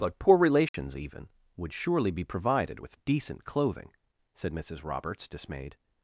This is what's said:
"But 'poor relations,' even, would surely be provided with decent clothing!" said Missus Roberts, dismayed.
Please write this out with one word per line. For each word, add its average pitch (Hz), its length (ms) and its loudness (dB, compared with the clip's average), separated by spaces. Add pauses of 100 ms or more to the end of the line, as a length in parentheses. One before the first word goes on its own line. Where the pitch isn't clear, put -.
"But 92 160 -4
'poor 190 180 8
relations,' 151 600 4
even, - 320 -12 (280)
would 85 140 -4
surely 165 380 2
be 87 140 -2
provided 95 560 0
with - 260 -18
decent - 400 -2
clothing!" - 480 -2 (420)
said 82 200 -6
Missus 80 280 -8
Roberts, 76 460 -6
dismayed. 69 480 -10 (280)